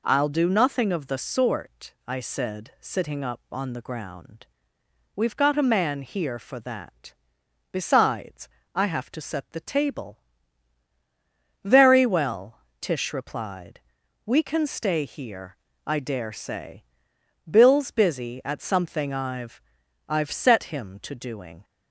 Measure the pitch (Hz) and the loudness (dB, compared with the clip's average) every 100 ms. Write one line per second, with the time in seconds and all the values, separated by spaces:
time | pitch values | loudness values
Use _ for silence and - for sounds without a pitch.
0 | - 139 147 151 175 196 262 - 214 175 | 2 2 2 2 2 4 2 2 0 -2
1 | 139 135 - - 254 123 - _ - _ | -2 -6 -2 0 2 0 -4 _ -20 _
2 | - 127 - - 120 107 110 _ - 196 | -6 -6 -6 -4 -4 -4 -12 _ -6 -4
3 | 151 143 131 117 _ 117 135 123 - 120 | -2 -4 -4 -8 _ -6 -6 -6 -6 -8
4 | 98 90 - 110 - _ _ _ _ _ | -8 -12 -16 -20 -20 _ _ _ _ _
5 | _ - 226 - 285 285 262 214 160 143 | _ -4 -4 2 2 2 2 2 0 -2
6 | 135 202 151 120 - 123 123 110 85 _ | -6 -4 -4 -4 -8 -10 -8 -10 -12 _
7 | - _ _ _ _ _ _ 185 - 262 | -20 _ _ _ _ _ _ -8 4 4
8 | 165 110 - _ - _ _ 175 202 156 | 4 0 -8 _ -20 _ _ -2 0 -2
9 | - - - 143 - 160 - 277 294 196 | -6 -12 -6 -8 -6 -12 -2 0 0 -4
10 | 95 107 _ _ _ _ _ _ _ _ | -10 -14 _ _ _ _ _ _ _ _
11 | _ _ _ _ _ _ 196 262 262 262 | _ _ _ _ _ _ 6 8 10 8
12 | 254 180 135 98 104 _ _ _ - 156 | 6 2 0 -4 -10 _ _ _ -4 -2
13 | - 139 - 127 107 92 90 - _ _ | -2 -6 -6 -6 -6 -8 -14 -20 _ _
14 | _ _ - 269 - 320 302 - 208 165 | _ _ 0 0 2 -2 -2 -2 -2 0
15 | 143 - 123 95 92 _ _ _ - 151 | -2 -8 -10 -10 -12 _ _ _ -4 -4
16 | 135 131 110 107 - 107 78 110 _ _ | -2 -4 -4 -8 -8 -8 -8 -16 _ _
17 | _ _ _ _ - 202 247 285 269 - | _ _ _ _ 2 6 8 6 0 0
18 | 196 127 120 123 - 147 - 185 175 160 | 0 0 -8 -8 -6 -6 -2 0 0 -4
19 | 143 135 131 127 120 - _ _ _ _ | -2 -4 -4 -6 -10 -14 _ _ _ _
20 | _ 156 147 - 254 233 - 151 98 98 | _ -2 -2 0 4 4 2 -8 -8 -12
21 | - 127 127 107 87 82 - _ _ | -12 -10 -8 -8 -10 -16 -20 _ _